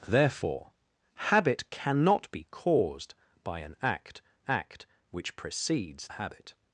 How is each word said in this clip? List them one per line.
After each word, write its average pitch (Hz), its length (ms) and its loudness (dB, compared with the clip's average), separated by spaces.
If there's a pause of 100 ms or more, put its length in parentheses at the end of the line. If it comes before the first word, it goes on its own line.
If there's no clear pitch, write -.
Therefore 107 640 2 (440)
habit 170 540 2
cannot 147 640 2
be 78 200 -10
caused 92 640 0 (300)
by 85 160 -6
an 78 220 -12
act - 400 -4 (260)
act - 380 -4 (240)
which - 260 -8
precedes 80 760 -6
habit. - 440 -12 (200)